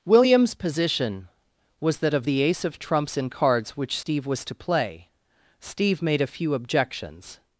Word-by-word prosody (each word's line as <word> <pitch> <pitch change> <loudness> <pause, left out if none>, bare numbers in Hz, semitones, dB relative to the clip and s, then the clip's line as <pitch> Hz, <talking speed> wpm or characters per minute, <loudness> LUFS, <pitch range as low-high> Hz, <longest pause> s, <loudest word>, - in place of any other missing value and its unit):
William's 245 +3 +7
position 145 - -2 0.5
was 160 -1 0
that 155 -2 0
of 140 -5 0
the 135 0 +1
ace 165 +7 +1
of 170 -4 -4
trumps 150 -2 -2
in 130 -2 -2
cards 120 -2 +1
which 135 -2 -3
Steve 145 -4 -4
was 135 -3 -3
to - - -7
play. 85 +1 -3 0.5
Steve 195 -4 -1
made 150 -3 +1
a 140 - +1
few 155 +2 -4
objections. 120 -3 -3
145 Hz, 165 wpm, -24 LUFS, 130-170 Hz, 0.5 s, William's